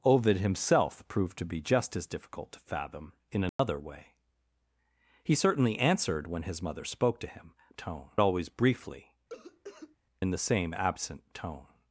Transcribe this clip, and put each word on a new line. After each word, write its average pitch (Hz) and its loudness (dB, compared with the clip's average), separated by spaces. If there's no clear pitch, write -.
Ovid 117 6
himself 98 2
proved 95 -2
to 87 -6
be 85 -6
just 123 0
as 87 -6
difficult - -10
to - -20
fathom, 76 -10
in 101 0
another 90 -2
way 71 -16
He 156 2
certainly 135 2
answered 98 2
when 82 -6
his 82 -6
mother 78 -6
spoke - 0
to - -8
him, - -18
tone 73 -10
always 90 2
briefly, 117 -2
in 95 -2
the 90 -2
same 90 -2
absent 92 -4
tone. 73 -10